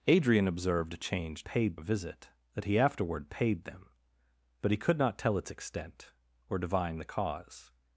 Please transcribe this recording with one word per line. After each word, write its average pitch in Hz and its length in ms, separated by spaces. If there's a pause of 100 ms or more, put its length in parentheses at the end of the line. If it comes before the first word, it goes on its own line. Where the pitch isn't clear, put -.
Adrian 123 400
observed 85 460
a 82 40
change 82 460
paid 107 360
a - 40
visit 87 500 (240)
that 98 120
he 101 140
afterward 85 500
paid 107 360
them; - 240 (720)
but 104 100
he 107 60
could 165 200
not 131 200
tell 107 200
its - 140
extent, - 640 (360)
or 98 80
divine 87 400
the 80 80
cause. - 680 (240)